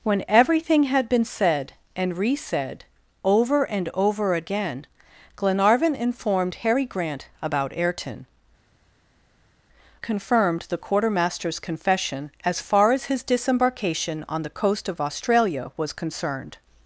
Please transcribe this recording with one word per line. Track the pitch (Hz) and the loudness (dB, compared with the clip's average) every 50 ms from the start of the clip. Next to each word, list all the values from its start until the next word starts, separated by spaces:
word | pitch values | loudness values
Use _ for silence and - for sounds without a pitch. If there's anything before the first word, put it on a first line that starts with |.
| _ | _
When | 214 202 202 - | 0 0 0 0
everything | - 208 226 254 - 330 320 320 - 320 302 285 | 4 6 6 6 6 2 0 2 2 4 4 4
had | 262 262 269 254 | 4 2 0 2
been | 220 247 240 226 | 2 2 2 2
said | - - - 208 175 156 143 135 - - _ _ _ _ | 0 0 2 2 2 2 2 -2 -6 -12 _ _ _ _
and | - 185 185 175 | -2 -2 -2 0
re | 175 202 233 277 | 0 0 0 0
said | 285 - - - 147 135 127 - - - _ _ _ _ _ _ _ - | -2 -4 -4 -2 -2 -2 -4 -8 -12 -16 _ _ _ _ _ _ _ 2
over | 190 202 214 240 240 285 285 269 | 4 4 4 4 4 2 2 2
and | - - 196 180 165 - | 0 -2 -4 -4 -2 -2
over | 185 196 208 208 208 208 196 175 | 0 0 0 0 0 0 0 0
again, | 165 160 - 196 208 202 165 123 131 156 _ _ _ _ _ - - - - _ | -2 -2 -4 -4 -4 -4 -4 -6 -8 -12 _ _ _ _ _ -20 -20 -20 -20 _
Glenarvan | - 202 196 190 196 196 208 226 254 311 330 285 | -2 0 0 2 4 6 6 6 6 4 0 0
informed | - 240 247 240 - - 214 196 185 180 180 - | 0 -2 -4 -4 -2 -2 0 0 0 0 -2 -4
Harry | - - 226 233 269 269 | -2 0 0 0 0 -2
Grant | 247 - 190 170 156 143 131 - - _ _ | -4 -4 -6 -4 -4 -6 -8 -12 -18 _ _
about | - 156 147 143 139 131 - | -6 -2 -2 -2 -2 -2 -2
Ayrton. | - 175 175 175 - - 143 113 - 131 _ _ _ _ _ _ _ _ _ _ _ _ _ _ _ _ _ _ _ _ _ _ _ _ _ _ _ _ _ _ _ _ - _ _ | -2 -2 -2 -2 -4 -10 -10 -10 -12 -14 _ _ _ _ _ _ _ _ _ _ _ _ _ _ _ _ _ _ _ _ _ _ _ _ _ _ _ _ _ _ _ _ -20 _ _
Confirmed | - - 220 202 - - 247 233 208 180 165 170 - - | -6 -4 -4 -4 0 2 2 4 4 2 0 -2 -4 -6
the | 175 | -6
quartermaster's | 170 - - 196 202 220 226 208 180 170 175 - - - 170 160 - | -6 -2 0 0 2 2 2 2 2 0 0 -2 -4 -4 -4 -4 -4
confession | - - 160 156 - 196 190 185 - - 143 135 147 147 _ _ - | -6 -6 -8 -2 2 0 2 2 0 -6 -6 -8 -10 -12 _ _ -4
as | 180 175 - | -2 -2 -2
far | - - 208 202 202 220 | -4 2 4 4 6 6
as | 254 269 - | 4 0 0
his | - 269 247 | -2 -4 -4
disembarkation | - - 247 240 - - 254 240 247 254 247 - - 175 156 - - - 156 156 151 | 0 0 0 0 2 0 2 2 2 0 0 -2 -4 -2 -2 -2 -4 -6 -6 -8 -6
on | - 151 160 | -6 -6 -4
the | 156 151 | -6 -6
coast | _ - - 196 208 - - - | _ 0 0 0 0 0 -4 -8
of | 170 - | -4 -4
Australia | 147 147 - - - - 233 233 233 196 156 131 123 - _ | -4 -4 -4 -6 0 2 4 4 4 2 0 -4 -6 -8 _
was | - 156 147 | -6 -6 -6
concerned. | - - 175 160 - - - 151 139 135 - - - - _ _ _ _ _ | -4 -6 -6 -6 -4 -4 -4 -4 -4 -6 -8 -12 -16 -20 _ _ _ _ _